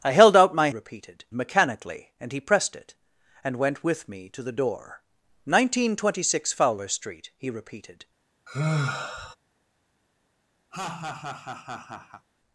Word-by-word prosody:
I 135 - +1
held 210 +5 +10
out 185 -3 +8
my 155 -2 +3
repeated 110 -6 -13
mechanically, - - -1
and 120 +2 -12
he 140 - -6
pressed 200 +8 +1
it, - - -20 0.5
and 135 -2 -5
went 140 +2 -2
with 165 -1 -3
me 95 -2 -15
to 130 +7 -14
the 130 - -8
door. 115 - -6 0.4
"Nineteen 245 -2 +2
twenty 200 -3 -2
six 160 -1 +1
Fowler 100 -3 -1
Street," - - -7
he 130 - -9
repeated... 110 -2 -15
140 Hz, 115 wpm, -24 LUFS, 120-195 Hz, 0.5 s, held